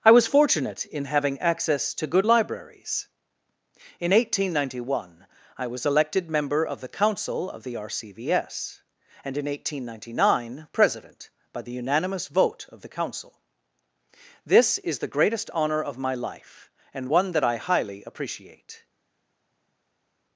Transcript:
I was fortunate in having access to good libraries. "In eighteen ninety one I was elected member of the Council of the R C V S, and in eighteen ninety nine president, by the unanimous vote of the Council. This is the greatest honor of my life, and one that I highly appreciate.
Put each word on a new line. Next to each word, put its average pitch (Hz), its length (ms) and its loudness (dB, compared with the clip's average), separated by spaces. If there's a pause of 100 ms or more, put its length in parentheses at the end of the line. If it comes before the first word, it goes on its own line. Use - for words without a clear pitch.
I 220 80 10
was 240 140 10
fortunate 170 600 2
in 143 200 -6
having 139 320 0
access 160 560 0
to - 140 -6
good 175 180 2
libraries. 170 840 -2 (920)
"In 175 140 0
eighteen 196 400 2
ninety 131 500 -2
one 87 240 -20 (300)
I 127 100 -4
was 123 180 -6
elected 151 460 2
member 151 340 0
of 131 160 -6
the - 140 -12
Council 185 560 -2
of 113 140 -12
the 123 100 -6
R 107 140 -6
C 104 240 -10
V 120 180 -6
S, - 500 -2 (440)
and 135 120 -4
in 143 120 -2
eighteen 143 360 -6
ninety 120 500 0
nine 123 360 -8
president, - 600 0 (200)
by 120 120 -8
the 120 100 -8
unanimous 156 560 -2
vote 147 400 0
of - 140 -18
the - 120 -14
Council. - 460 -8 (1040)
This 208 320 6
is 156 220 -4
the 135 120 -4
greatest 196 400 0
honor 156 300 0
of 131 160 -6
my 131 160 -2
life, 101 560 -10 (240)
and 127 160 -6
one 180 240 2
that 156 120 2
I 120 120 2
highly 110 500 -2
appreciate. - 760 -12 (1500)